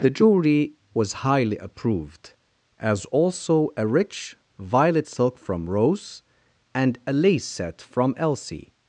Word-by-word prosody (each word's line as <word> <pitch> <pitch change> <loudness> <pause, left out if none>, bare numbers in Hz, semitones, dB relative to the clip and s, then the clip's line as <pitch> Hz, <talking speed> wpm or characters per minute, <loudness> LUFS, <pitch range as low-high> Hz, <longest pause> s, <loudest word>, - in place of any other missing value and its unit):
The 130 - +6
jewelry 150 -4 +4 0.2
was 110 -3 -1
highly 130 -6 +1
approved, 90 -5 -6 0.5
as 105 -3 -1
also 165 -3 +2
a 110 - 0
rich 110 - -1 0.2
violet 145 - +2
silk 125 0 -1
from 90 -7 -6
Rose, 115 - 0 0.5
and 130 -2 +1
a - - -3
lace 160 +4 +3
set 85 -3 -8
from 125 +2 -1
Elsie. 155 -4 -4
130 Hz, 130 wpm, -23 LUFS, 105-155 Hz, 0.5 s, The